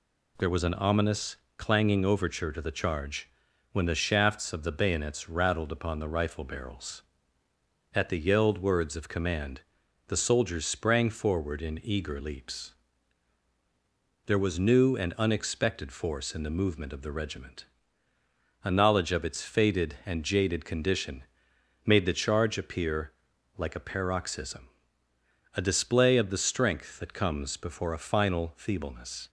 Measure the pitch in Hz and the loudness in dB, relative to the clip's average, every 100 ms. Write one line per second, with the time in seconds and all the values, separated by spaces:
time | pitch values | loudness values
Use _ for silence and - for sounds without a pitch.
0 | _ _ _ - 92 87 85 92 98 104 | _ _ _ -4 0 2 0 2 4 4
1 | 104 104 - - _ - - 107 107 101 | 2 0 -6 -12 _ -12 0 4 4 4
2 | 95 104 87 - 82 78 76 - 90 76 | 2 2 0 -2 -6 -4 -6 -4 -2 -2
3 | 71 73 - _ _ _ _ 101 87 82 | -6 -10 -12 _ _ _ _ 0 0 0
4 | - 104 104 - - 87 80 76 101 82 | 2 4 4 2 -8 -6 -6 0 0 0
5 | 73 - - 82 92 82 78 78 85 78 | -4 -8 -6 0 2 2 -4 -6 -6 -4
6 | 78 82 82 - - 69 64 - - - | -4 -2 -2 -6 -10 -10 -12 -12 -14 -14
7 | _ _ _ _ _ _ _ _ _ - | _ _ _ _ _ _ _ _ _ -2
8 | - 87 80 104 110 92 95 90 80 82 | 0 0 2 4 4 2 0 2 0 -6
9 | - 87 85 80 69 65 _ _ _ _ | -6 -4 -2 -2 -6 -12 _ _ _ _
10 | - 92 - 123 98 82 - - 110 117 | -6 -4 4 4 4 -2 -4 -2 2 2
11 | 117 107 107 87 73 73 80 78 - 101 | 2 0 0 0 -2 -6 -6 -6 -2 -4
12 | 87 71 73 67 - - - _ _ _ | -2 -6 -6 -10 -10 -12 -12 _ _ _
13 | _ _ _ _ _ _ _ _ _ _ | _ _ _ _ _ _ _ _ _ _
14 | _ _ - 101 95 82 101 127 131 127 | _ _ -2 2 2 2 4 6 6 2
15 | 90 - 110 104 - - 113 - 69 - | -4 0 0 0 -2 -2 -2 -2 -12 -6
16 | 87 71 - 80 78 82 98 80 73 69 | -4 -4 -6 -6 -4 -2 -2 -4 -10 -8
17 | 73 73 76 67 65 - - _ _ _ | -8 -6 -8 -10 -14 -20 -20 _ _ _
18 | _ _ _ _ _ _ 101 95 104 104 | _ _ _ _ _ _ 0 6 6 6
19 | 85 87 80 - - - 107 92 80 - | 2 0 -2 -8 -2 2 4 2 -2 -4
20 | - 82 76 101 95 85 - 82 85 92 | -6 -6 0 2 2 -2 -4 -4 -2 -2
21 | - 65 - _ _ _ _ _ - 107 | -4 -12 -16 _ _ _ _ _ 6 6
22 | 90 85 - 107 113 - - - 82 78 | 6 -2 2 2 2 -2 -6 -2 -2 -2
23 | 76 _ _ _ _ - 82 - - 98 | -4 _ _ _ _ -6 -6 -6 -8 -4
24 | 92 92 - - 82 - - _ _ _ | -2 -2 -4 -8 -10 -12 -18 _ _ _
25 | _ _ _ _ _ - 95 92 - 123 | _ _ _ _ _ -2 0 0 2 6
26 | 127 127 98 95 - - 123 78 - - | 6 6 2 -2 -2 0 0 0 -8 -12
27 | 85 - 92 76 69 - 87 - 87 82 | -12 -2 -2 -2 -4 -8 -10 -4 -4 -4
28 | - 107 101 87 82 - - 92 71 62 | 0 2 2 2 -2 -6 -4 -4 -4 -10
29 | 62 - - | -12 -12 -12